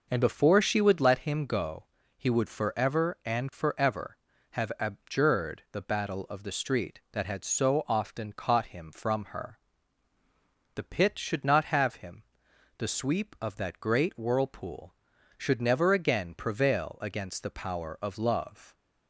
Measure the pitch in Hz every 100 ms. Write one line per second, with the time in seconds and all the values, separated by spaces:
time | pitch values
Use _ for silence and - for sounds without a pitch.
0 | _ 123 - - 147 196 - 214 202 180
1 | 127 127 - 151 135 107 80 80 _ _
2 | _ _ 127 117 104 - 107 - 135 151
3 | 165 - 117 117 135 - 151 - 139 101
4 | - - _ _ _ - 110 - 107 101
5 | _ - 151 110 80 - _ 104 - 104
6 | 101 98 92 101 101 - - 131 92 -
7 | _ 107 98 98 - - 135 143 - 113
8 | 104 - 107 - - 120 110 90 80 -
9 | 110 110 101 90 - - _ _ _ _
10 | _ _ _ _ _ _ _ - - -
11 | 202 - - 147 139 147 - 151 131 -
12 | 90 90 _ _ _ _ _ - 113 -
13 | 127 180 214 - 110 - 92 - 107 117
14 | 175 - 113 127 135 - 95 - - _
15 | _ _ _ _ - 123 120 127 175 196
16 | 151 113 87 - 120 104 139 104 78 -
17 | 104 104 95 - 104 - 98 90 80 82
18 | 101 95 117 101 - - - _ _ _